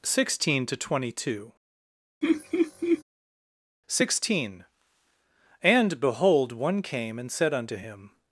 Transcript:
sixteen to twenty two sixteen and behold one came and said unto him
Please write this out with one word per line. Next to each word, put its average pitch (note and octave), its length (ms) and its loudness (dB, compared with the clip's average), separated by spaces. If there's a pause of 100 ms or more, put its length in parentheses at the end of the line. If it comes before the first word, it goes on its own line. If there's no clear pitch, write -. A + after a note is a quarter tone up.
sixteen C#3+ 600 0
to A#2+ 100 -6
twenty B2+ 460 -4
two A2+ 300 -6 (2250)
sixteen A2 800 -2 (960)
and G3 380 4
behold C3+ 520 4
one D#3+ 300 -2
came A#2 380 -6
and B2 100 -10
said D#3 240 0
unto A#2 220 -4
him G2+ 340 -14 (220)